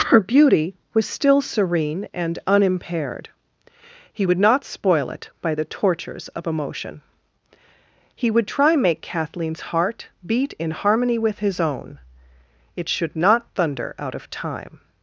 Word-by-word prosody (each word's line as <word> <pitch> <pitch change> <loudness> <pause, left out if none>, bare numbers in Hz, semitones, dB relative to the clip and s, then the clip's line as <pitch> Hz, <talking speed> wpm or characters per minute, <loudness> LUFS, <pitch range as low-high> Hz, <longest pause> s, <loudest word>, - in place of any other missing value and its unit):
Her 230 - +8
beauty 210 - +5 0.2
was 220 -1 +2
still 280 0 +4
serene 175 - -1
and 170 -1 -3
unimpaired. 185 -5 0 0.8
He 200 - -1
would 180 -1 +2
not 220 +7 +5
spoil 175 -7 0
it - - -11
by 160 -2 -1
the 155 +1 -2
tortures 170 +1 -3
of 170 0 -10
emotion. 155 -3 -5 1.1
He 235 -3 0
would 230 -2 +2
try 300 +4 +4
make 180 - +2
Kathleen's 160 0 -5
heart 175 +7 -2 0.2
beat 250 +8 -1
in 165 0 -3
harmony 230 +7 +1
with 220 -2 -1
his 200 -4 -1
own; 140 - -3 0.8
it 170 - -6
should 165 -3 -1
not 215 +8 +4
thunder 150 -9 -2
out - - -6
of - - -11
time. - - -8
185 Hz, 145 wpm, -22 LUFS, 165-225 Hz, 1.1 s, Her